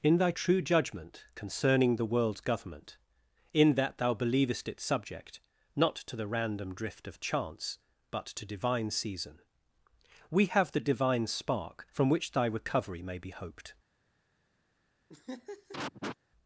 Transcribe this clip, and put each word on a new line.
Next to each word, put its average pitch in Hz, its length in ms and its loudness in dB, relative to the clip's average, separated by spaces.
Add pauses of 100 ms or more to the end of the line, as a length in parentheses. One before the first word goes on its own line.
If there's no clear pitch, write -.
In 160 140 6
thy 180 140 4
true 180 320 2
judgment 135 640 -2 (100)
concerning 127 600 4
the 113 100 0
world's 113 340 0
government, 95 580 -6 (540)
in 151 220 6
that 131 240 -2
thou 123 160 0
believest 120 540 0
it - 120 -8
subject, - 640 -6 (340)
not 151 200 2
to - 200 -12
the 110 120 -4
random 104 460 -4
drift 107 320 -8
of - 140 -12
chance, 90 600 -6 (320)
but 104 140 -6
to - 200 -10
divine 107 460 -2
season, 92 480 -8 (920)
we 190 160 4
have 185 260 2
the 151 80 0
divine 127 480 2
spark - 640 -4
from 135 180 2
which 165 220 0
thy 123 140 2
recovery 107 560 -2
may 92 160 -8
be 92 140 -10
hoped. - 420 -14 (2750)